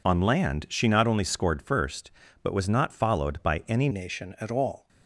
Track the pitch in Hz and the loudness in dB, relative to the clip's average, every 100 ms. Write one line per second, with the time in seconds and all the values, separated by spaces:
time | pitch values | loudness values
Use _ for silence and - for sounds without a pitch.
0 | 95 87 98 147 147 73 - - 117 107 | 4 4 2 2 0 -2 -6 -2 2 4
1 | 113 110 90 - 90 76 - 135 69 - | 4 2 0 0 0 -2 -2 -2 -2 -6
2 | - - - _ - 98 95 113 151 - | -16 -20 -20 _ -4 -2 0 0 -2 -2
3 | 113 95 71 73 - 78 - 113 139 98 | 0 2 0 -2 -2 -2 -2 0 0 -2
4 | 90 - 90 - 107 120 127 - _ _ | -8 -12 -12 -12 -6 -2 -4 -6 _ _